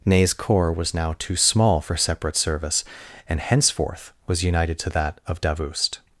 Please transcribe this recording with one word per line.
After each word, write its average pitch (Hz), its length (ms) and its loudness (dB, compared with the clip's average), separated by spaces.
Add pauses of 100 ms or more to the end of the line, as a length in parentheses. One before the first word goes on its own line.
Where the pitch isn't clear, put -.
Ney's 92 280 6
corps 90 400 2
was 85 200 -4
now 82 260 -2
too - 160 -6
small 107 440 4
for - 160 -4
separate 80 400 -2
service, 78 480 -2 (460)
and 80 100 0
henceforth - 720 0 (160)
was 87 160 0
united 85 360 0
to - 100 -6
that 78 380 -2
of 85 140 -6
Davoust. 76 600 -2 (200)